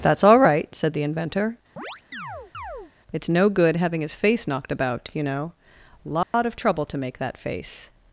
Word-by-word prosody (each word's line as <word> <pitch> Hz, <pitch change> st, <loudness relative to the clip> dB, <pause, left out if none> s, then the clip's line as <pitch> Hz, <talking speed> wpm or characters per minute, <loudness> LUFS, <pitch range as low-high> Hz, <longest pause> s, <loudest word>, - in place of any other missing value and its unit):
"That's 155 Hz, -, +3 dB
all 220 Hz, +4 st, +10 dB
right," 160 Hz, -, +4 dB
said 155 Hz, -2 st, -2 dB
the 150 Hz, -, -3 dB
Inventor. 165 Hz, +9 st, -3 dB, 1.6 s
"It's 160 Hz, 0 st, -6 dB
no 180 Hz, +5 st, +5 dB
good 170 Hz, -5 st, +3 dB
having 170 Hz, -2 st, -1 dB
his 150 Hz, +1 st, -5 dB
face 215 Hz, +3 st, +1 dB
knocked 135 Hz, -2 st, -5 dB
about, 125 Hz, -3 st, -4 dB
you 150 Hz, -, -4 dB
know 145 Hz, +4 st, -5 dB, 0.5 s
lot 185 Hz, +9 st, -1 dB
of 235 Hz, -, -4 dB
trouble 185 Hz, -10 st, 0 dB
to 145 Hz, -, -9 dB
make 130 Hz, -2 st, -7 dB
that -, -, -6 dB
face. -, -, -8 dB
160 Hz, 170 wpm, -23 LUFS, 150-200 Hz, 1.6 s, all